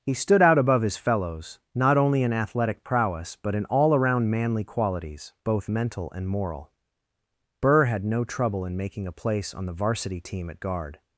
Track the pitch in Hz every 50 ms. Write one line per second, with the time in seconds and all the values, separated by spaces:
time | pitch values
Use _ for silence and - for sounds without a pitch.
0 | _ - 135 - - - 202 196 180 165 165 147 127 131 131 120 110 104 - -
1 | - 123 117 104 92 85 82 80 80 - - _ _ _ _ 123 131 135 143 143
2 | 143 143 139 135 127 117 113 113 110 - - 120 117 110 104 _ _ - 127 120
3 | 113 98 87 80 85 - - _ - 104 101 104 104 - 120 135 147 156 156 135
4 | 131 127 127 123 117 107 110 113 117 117 117 110 104 - - 120 110 101 92 87
5 | 82 78 76 73 - - _ _ _ 110 110 104 - - 107 113 117 113 - 101
6 | 87 - - 92 92 95 95 101 98 87 78 71 71 _ _ _ _ _ _ _
7 | _ _ _ _ _ _ _ _ _ _ _ _ - 135 147 156 143 120 117 98
8 | 95 107 110 120 120 - - - 127 113 101 95 92 90 90 92 98 101 _ 104
9 | 98 90 - - - 117 107 104 95 - - - 95 90 85 85 101 110 113 -
10 | - 98 92 87 - - - 92 85 85 - _ - 95 92 87 78 71 71 -
11 | _ _ _